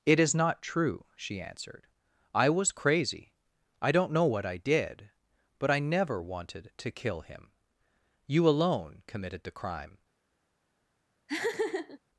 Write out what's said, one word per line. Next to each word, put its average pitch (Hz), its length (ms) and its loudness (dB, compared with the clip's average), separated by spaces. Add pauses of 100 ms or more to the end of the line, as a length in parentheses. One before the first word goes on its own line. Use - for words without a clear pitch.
"It 151 160 6
is 160 140 4
not 160 300 0
true," 156 420 -2 (100)
she - 240 -8
answered. - 460 -14 (480)
"I 123 160 6
was 185 220 2
crazy, - 640 0 (500)
I 135 80 2
don't 175 200 2
know 160 140 4
what 104 220 0
I 90 100 -4
did, 117 540 -2 (480)
but 135 100 0
I 143 80 4
never 147 460 0
wanted 87 540 -10
to - 120 -8
kill 98 320 -6
him. - 300 -18 (760)
You 160 240 4
alone 143 560 0
committed 92 380 -8
the - 80 -10
crime." 82 480 -8 (2250)